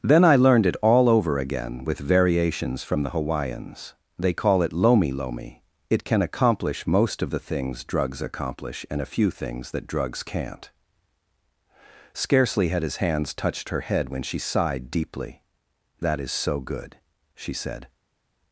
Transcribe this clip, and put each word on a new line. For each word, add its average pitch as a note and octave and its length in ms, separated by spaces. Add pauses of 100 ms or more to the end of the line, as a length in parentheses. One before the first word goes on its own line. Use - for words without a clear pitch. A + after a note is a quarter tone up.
Then D#3 220
I D#3 100
learned B2+ 300
it F2+ 160
all A#2+ 260
over F2+ 300
again C2 480
with D#2+ 140
variations E2+ 840
from D2+ 200
the C2 80
Hawaiians. C#2+ 840 (240)
They F2+ 160
call F#2+ 300
it - 100
lomi F#2 380
lomi. A#1+ 500 (300)
It A2 120
can G#2 200
accomplish G2+ 640
most G#2 340
of D2+ 80
the D2 100
things C2 440
drugs C2+ 360
accomplish C2 720
and D2+ 100
a C#2+ 120
few G#2 180
things B1 440
that C2+ 160
drugs C2+ 360
can't." B1 460 (1400)
Scarcely A#2 560
had F2 120
his D#2 160
hands D#2 360
touched - 360
her C#2+ 120
head D#2 260
when C2 140
she - 160
sighed C#2+ 520
deeply. C2 520 (580)
"That D#2 220
is C2 100
so D2 300
good," B1+ 340 (400)
she - 160
said. A1+ 380 (640)